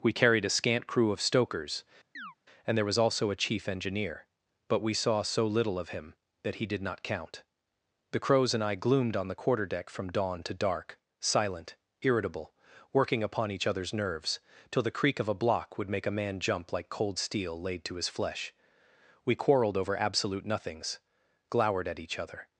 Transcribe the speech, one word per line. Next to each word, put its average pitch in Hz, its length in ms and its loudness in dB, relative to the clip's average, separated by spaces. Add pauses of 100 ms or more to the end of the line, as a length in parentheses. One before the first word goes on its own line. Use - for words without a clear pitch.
We 113 100 4
carried 113 320 6
a 101 40 0
scant - 380 0
crew 113 240 4
of 98 100 -2
stokers, 90 640 0 (840)
and 113 120 2
there 104 80 4
was 104 120 2
also 113 320 2
a 98 60 -2
chief - 320 -2
engineer. 95 580 -4 (420)
But 107 140 2
we 110 120 0
saw 107 280 2
so 113 240 0
little 107 320 0
of 90 120 -6
him 80 240 -10 (280)
that 104 140 -4
he 113 100 -4
did 98 160 -4
not 95 200 -6
count. 87 400 -8 (720)
The 113 80 -2
Crows 131 340 4
and 110 100 0
I 104 120 -2
gloomed 120 400 2
on 95 120 -2
the 92 60 -4
quarterdeck 98 560 -2
from 95 220 -8
dawn 92 320 -2
to 98 100 -8
dark, 90 440 -4 (220)
silent, 95 560 -2 (260)
irritable, 98 500 0 (400)
working 127 320 2
upon 107 260 -2
each 98 160 -4
other's 92 260 -2
nerves 95 480 -2 (300)
till 131 120 2
the 110 100 0
creak - 280 2
of 104 80 0
a 107 60 0
block 101 420 0
would 98 140 -6
make 101 160 -2
a 104 60 0
man 101 280 -2
jump 90 320 -2
like 90 160 -4
cold 101 300 -2
steel 85 420 -4
laid 90 240 -4
to 92 120 -8
his 87 120 -4
flesh. - 460 -6 (680)
We 120 120 2
quarreled 120 400 4
over 95 220 0
absolute 101 480 0
nothings, 98 540 -6 (500)
glowered 104 380 2
at 80 120 -6
each - 180 -8
other - 300 -10 (120)